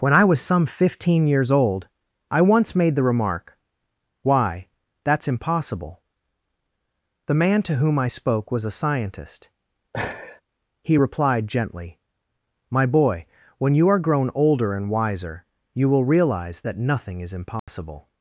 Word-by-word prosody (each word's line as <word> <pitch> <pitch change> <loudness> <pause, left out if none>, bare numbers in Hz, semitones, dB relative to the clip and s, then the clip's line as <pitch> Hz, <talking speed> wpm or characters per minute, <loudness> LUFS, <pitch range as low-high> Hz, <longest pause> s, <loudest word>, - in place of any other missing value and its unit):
When 140 +2 +3
I 200 - +8
was 170 -10 +4
some 180 -2 +3
fifteen 170 +1 +1
years 135 -2 +2
old, 110 -10 +2 0.4
I 150 - +3
once 215 +4 +4
made 170 -4 +2
the 130 -3 +2
remark, 105 -8 -3 0.7
"Why, 115 -10 +1 0.4
that's 150 +1 0
impossible." 120 - -4 1.3
The 145 - +1
man 185 +7 +3
to 170 -6 -3
whom 150 +2 +1
I 130 - 0
spoke 115 -3 -3
was 120 -3 -2
a 110 - -4
scientist. 120 -5 -4 1.3
He 160 -1 +2
replied 135 -5 +1
gently, 90 -8 -6 0.7
"My 135 +1 +2
boy, 125 - +1 0.3
when 135 +2 +1
you 165 +5 +5
are 200 -4 +2
grown 140 -5 +1
older 140 -8 +2
and 100 +1 -5
wiser 95 -7 -4 0.3
you 135 +2 +1
will 135 -2 +3
realize 125 - 0
that 95 - -7
nothing 115 -8 -4
is 90 +1 -9
impossible." 90 -5 -11
130 Hz, 140 wpm, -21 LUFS, 100-150 Hz, 1.3 s, I